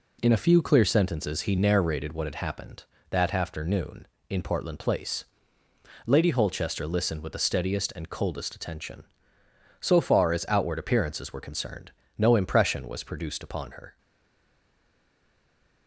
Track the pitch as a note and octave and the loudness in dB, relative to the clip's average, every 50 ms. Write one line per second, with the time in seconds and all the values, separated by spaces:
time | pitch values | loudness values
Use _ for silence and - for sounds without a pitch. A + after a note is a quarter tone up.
0 | _ _ _ _ - A#2+ A#2 G#2 - E3+ F3 F3 E3 - D#3 B2+ G#2+ - - A2 | _ _ _ _ 4 4 4 4 6 6 6 6 6 6 6 6 6 6 4 2
1 | F#2+ - F2 D#2+ - D2+ D#2 - - - G2 F#2 G2+ G#2 G#2 G2+ F2+ E2 D#2 C#2 | 2 2 -2 -4 -4 -4 -6 -4 -2 0 0 2 4 4 4 4 4 2 0 -2
2 | C#2+ D#2 D#2 D#2+ D#2 D#2 D2+ - - D#2 D2 - - - - - - _ _ _ | -4 -4 -4 -4 -4 -4 -4 -6 -6 -6 -6 -8 -12 -14 -16 -18 -20 _ _ _
3 | _ _ - F2+ F2+ E2+ - F#2 F2+ - - D#2 D#2 E2 G2+ F#2+ D2+ B1+ A#1 G#1 | _ _ 0 0 0 2 0 -2 -2 -2 -4 -6 -2 0 0 0 0 -4 -10 -16
4 | - _ _ _ _ _ F#2+ F#2 F2 - F2 D#2 - D#2+ D#2 - - A#2+ G2 - | -18 _ _ _ _ _ -4 -4 -2 -2 -4 -4 -4 -6 -10 -4 -2 -2 -2 -2
5 | - - - - - _ _ _ _ _ _ _ _ _ _ _ _ - - - | -4 -8 -8 -10 -10 _ _ _ _ _ _ _ _ _ _ _ _ -20 -20 -12
6 | - - B2 D#3 E3 F3 B2+ B2 A2 F#2+ - - F2 D#2+ - - D#2 D#2 F2 F2+ | 0 2 4 4 4 4 4 4 2 2 2 -2 -4 -4 -2 -4 -4 -2 0 -2
7 | - - E2+ D#2 D2+ D#2+ - - - - - F#2+ F2 F#2 G2 G2 - - - - | -2 -2 -6 -6 -8 -8 -6 -4 -4 -2 0 0 0 0 -2 -2 -4 -6 -8 -10
8 | - - - - G#2+ F#2 - C#2 C2+ - - - - E2+ D#2+ D#2 - - - - | -10 -10 -4 -4 -2 -2 -2 -4 -10 -10 -12 -10 -10 -10 -10 -10 -10 -12 -12 -14
9 | - _ _ _ _ _ _ _ _ _ _ _ _ _ _ _ - - F3+ F3 | -18 _ _ _ _ _ _ _ _ _ _ _ _ _ _ _ 0 2 2 2
10 | C#3 - B2 G2+ F2+ E2 E2+ E2+ - - G#2+ G2+ - E2+ D#2+ D#2 - - B2+ A#2 | 4 4 4 4 4 4 0 -2 -2 0 0 0 0 0 -4 -4 -2 0 0 2
11 | E2+ D2+ - - - - - C2+ - C#2 D2 - - - - - - - _ _ | 2 0 -4 -8 -10 -10 -10 -10 -10 -8 -8 -8 -8 -8 -10 -14 -16 -18 _ _
12 | _ _ _ - G#2+ A#2 A#2+ G#2+ F#2 - - A#2 G2+ - - C#2+ B1+ A1+ A#1 - | _ _ _ 2 4 4 6 4 2 4 4 4 4 4 0 -6 -6 -8 -8 -10
13 | - - E2+ D2+ E2 D2+ - - - - - - C#2 B1 - - - - _ _ | -8 -8 -6 -6 -6 -6 -6 -8 -10 -8 -8 -8 -8 -8 -12 -16 -18 -20 _ _
14 | _ _ _ _ _ _ _ _ _ _ _ _ _ _ _ _ _ _ _ _ | _ _ _ _ _ _ _ _ _ _ _ _ _ _ _ _ _ _ _ _
15 | _ _ _ _ _ _ _ _ _ _ _ _ _ _ _ _ _ | _ _ _ _ _ _ _ _ _ _ _ _ _ _ _ _ _